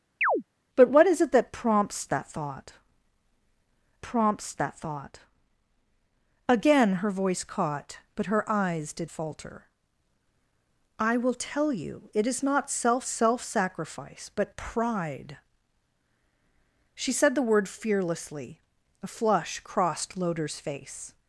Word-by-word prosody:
But 255 -1 +10
what 300 +6 +9
is 350 -3 +3
it 330 -6 +2
that 240 -4 +4
prompts 210 -3 +1
that - - -3
thought - - -9 1.3
prompts 215 -4 0
that - - -4
thought?" - - -10 1.3
Again 250 -4 +6
her 210 +3 -1
voice 190 -2 -1
caught, 150 -8 -5 0.2
but 210 - -3
her 215 +1 0
eyes 175 -7 -1
did 165 -3 -8
falter. 155 -2 -11 1.3
"I 225 +2 +2
will 250 0 +1
tell 290 +4 -2
you. - - -9
It 215 +3 +1
is 260 0 -1
not 275 0 +1
self 245 0 +1
self 230 +1 +1
sacrifice 175 - -5
but 200 -1 -3
pride!" 170 - -5 1.6
She 265 - -2
said 290 +4 +4
the 275 -6 0
word 210 -3 +4
fearlessly. 170 - -4 0.4
A 195 - -9
flush 200 -4 0
crossed 180 -3 -2
Loder's 165 -5 -3
face. 140 -3 -10
210 Hz, 120 wpm, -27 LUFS, 170-245 Hz, 1.6 s, But